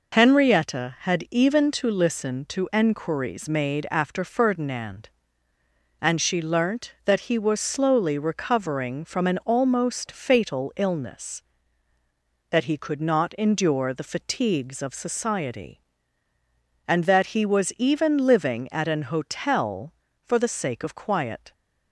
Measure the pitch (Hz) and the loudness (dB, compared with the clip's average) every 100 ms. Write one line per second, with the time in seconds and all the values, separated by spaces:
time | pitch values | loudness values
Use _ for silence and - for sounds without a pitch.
0 | _ 220 240 277 269 185 151 131 123 - | _ 6 8 8 6 4 2 -6 -8 -6
1 | - 180 - 240 269 302 294 - 240 196 | -2 -2 0 2 4 4 2 0 -2 2
2 | 170 - 135 127 143 - 185 220 220 208 | 0 0 -6 -6 -6 -6 -2 2 2 0
3 | - 147 123 87 - 156 143 143 - 160 | -4 -2 -4 -6 -2 -2 0 -4 -2 -2
4 | 147 - 175 - 226 175 143 123 110 98 | -2 -4 -6 0 0 0 -4 -6 -8 -12
5 | - _ _ _ _ _ _ _ _ _ | -18 _ _ _ _ _ _ _ _ _
6 | 160 165 - 180 160 165 170 240 - _ | 0 2 0 -2 0 0 0 -4 -10 _
7 | - 196 - 233 208 214 - - 269 262 | 0 0 2 0 0 0 -2 0 4 4
8 | 170 147 156 - - 240 175 139 127 135 | 2 0 -2 -4 -2 -2 0 -4 -4 -6
9 | 160 185 180 180 - 233 262 247 247 - | -6 -2 0 0 0 2 2 2 0 -4
10 | - - - 247 202 135 135 - 196 170 | -14 -14 2 2 2 -4 -6 -2 -2 -2
11 | 117 - - - _ _ _ _ _ _ | -6 -10 -16 -16 _ _ _ _ _ _
12 | _ _ _ _ _ 165 123 151 - 147 | _ _ _ _ _ 0 0 -6 -4 -4
13 | 160 156 170 - 214 208 185 135 131 131 | 0 0 0 -2 0 2 2 2 -2 -4
14 | 151 165 - - 233 160 127 139 139 - | -8 -8 -8 -4 0 0 -4 -8 -10 -8
15 | 175 - 226 208 139 110 71 - _ _ | -10 -6 -4 -4 -4 -8 -14 -18 _ _
16 | _ _ _ _ _ _ _ _ - 170 | _ _ _ _ _ _ _ _ 0 0
17 | 170 190 - 220 208 202 185 - 254 294 | 4 4 4 -2 2 2 0 -2 0 2
18 | 320 294 262 233 139 117 131 156 160 151 | 2 2 6 4 4 -4 -6 -4 -2 -2
19 | 139 160 - - 285 247 113 95 143 _ | -2 -6 -6 -6 -2 0 0 -6 -12 _
20 | _ _ _ 240 233 - 143 117 160 - | _ _ _ 0 0 -2 -6 -4 -8 -8
21 | - 190 123 101 - _ _ _ _ | -2 -2 -2 -8 -16 _ _ _ _